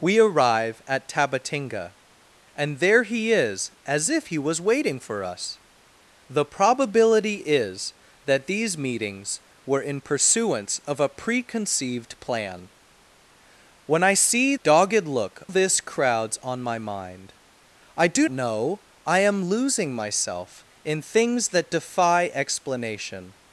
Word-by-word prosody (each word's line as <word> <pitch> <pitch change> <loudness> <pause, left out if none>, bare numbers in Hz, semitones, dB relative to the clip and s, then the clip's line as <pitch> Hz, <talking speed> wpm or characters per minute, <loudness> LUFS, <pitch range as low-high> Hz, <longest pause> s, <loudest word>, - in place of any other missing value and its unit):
We 185 +7 +3
arrive 115 - +3
at 135 0 -3
Tabatinga, 140 -4 -3 0.6
and 145 -1 -4
there 220 +7 +6
he 230 0 -2
is 100 - +1
as 150 +3 +1
if 320 -2 -1
he 160 -4 -4
was 160 +3 -2
waiting 220 - 0
for 100 -4 -8
us! 90 -1 -8 0.7
The 150 -1 0
probability 220 - +3
is 105 - -2 0.3
that 135 -1 +1
these 200 -3 -2
meetings 105 -7 -5 0.3
were 135 +1 0
in 140 -1 -6
pursuance 145 - +2
of 145 +1 -5
a 140 - +3
preconceived 205 - -3
plan. 95 -6 -7 1.2
When 160 +5 +2
I 195 +1 +6
see 255 +7 +5
dogged 190 +6 +5
look 140 -4 -5
this 190 -1 +3
crowds 110 -3 -1
on 125 -1 -7
my 115 -1 -4
mind. 95 -3 -12 0.6
I 165 +2 +4
do 160 -2 +3
know! 125 - -4 0.2
I 185 +2 +3
am 200 -2 +2
losing 215 - 0
myself 105 -4 -4 0.2
in 155 0 -4
things 230 +6 +1
that 175 -2 -1
defy 175 +2 +2
explanation! 110 -9 -5
150 Hz, 130 wpm, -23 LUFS, -, 1.2 s, there